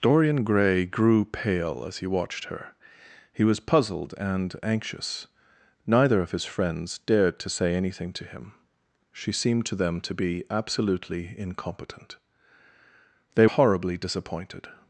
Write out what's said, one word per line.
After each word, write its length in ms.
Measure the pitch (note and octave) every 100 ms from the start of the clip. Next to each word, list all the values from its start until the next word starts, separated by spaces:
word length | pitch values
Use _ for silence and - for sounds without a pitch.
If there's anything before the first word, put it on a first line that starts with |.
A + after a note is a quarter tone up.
Dorian 420 | A#2 D3+ D#3 D3
Gray 420 | G#2+ G#2 G2+ F#2 F#2
grew 380 | A2 A2 A2
pale 600 | G#2 - A2 F2+ E2 B1+
as 120 | C#2+ -
he 100 | F#2
watched 380 | F#2 F2 -
her. 280 | - D#2+ - _ - - - - _
He 120 | -
was 160 | G#2+ G#2+
puzzled 560 | - D#3+ G#2 E2+ - -
and 380 | G2 F#2+ F#2 -
anxious. 640 | A2 A2 - - - - - _ _ _ _ _
Neither 360 | - A2+ C3+ G#2
of 100 | E2+
his 120 | F2
friends 540 | - - F2+ D#2+ E2 -
dared 400 | - G#2+ F#2 -
to 100 | F2+
say 260 | - F2+
anything 360 | F2+ F#2 - F2+
to 120 | -
him. 280 | E2+ - A#1+ _ _ _ _ _ _
She 220 | - -
seemed 320 | G2 B2 A#2 A2+
to 100 | G2
them 240 | F2 E2+
to 120 | -
be 320 | F#2+ F#2 F2 -
absolutely 880 | G#2+ - - G#2 F#2 - F2 F2+ -
incompetent. 760 | F#2+ F#2 - E2+ - - - - _ _ _ _ _ _ _ _ _ _ _ -
They 100 |
horribly 520 | A2 - B2+ F#2 F2+ F2+
disappointed. 720 | F2+ F#2 - E2+ F#2 F2+ - -